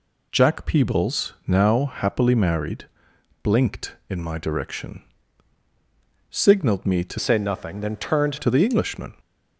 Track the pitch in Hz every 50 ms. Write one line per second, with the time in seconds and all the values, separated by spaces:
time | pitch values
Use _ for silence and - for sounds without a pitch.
0 | _ _ _ _ _ _ - - 127 143 - - - - - 151 127 92 107 87
1 | 90 117 - - - - - _ _ - 92 95 101 107 113 123 143 135 - -
2 | - 98 - - 120 123 123 117 101 85 82 80 76 76 110 - - _ _ _
3 | _ _ _ _ _ _ _ _ _ 107 101 123 135 113 - - - - - _
4 | _ _ 98 87 82 82 80 80 - 80 78 76 69 - - - - - - -
5 | _ _ _ _ _ _ _ _ _ _ _ _ _ _ _ _ _ _ _ _
6 | _ _ _ _ _ _ - - - 196 208 196 165 120 101 95 - 98 92 90
7 | 87 - - 101 - - 117 110 101 101 98 - - 82 87 104 101 107 107 -
8 | - - 160 147 147 147 143 - - 123 113 135 190 247 262 196 92 - - -
9 | - - - _ _ _ _ _ _ _ _